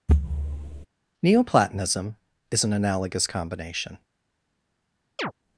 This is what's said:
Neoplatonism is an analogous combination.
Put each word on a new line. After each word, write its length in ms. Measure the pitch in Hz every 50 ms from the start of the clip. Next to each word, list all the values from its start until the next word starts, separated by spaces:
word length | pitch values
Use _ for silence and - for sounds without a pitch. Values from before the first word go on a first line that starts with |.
| _ - - - - - - - - - - - - - - - - _ _ _ _ _ _ _
Neoplatonism 920 | - 175 208 240 247 - - 127 101 - - 98 95 87 - 98 92 107 110 _ _ _ _ _ _ _
is 120 | 120 110
an 120 | - 107 104
analogous 520 | 101 101 101 95 95 95 92 - 92 -
combination. 720 | - - 95 85 82 90 87 82 85 87 - - - 90 - _ _ _ _ _ _ _ _ _ _ _ _ _ _ _ _ _ _ _ _ _ _ _ - - - - _ _ _ _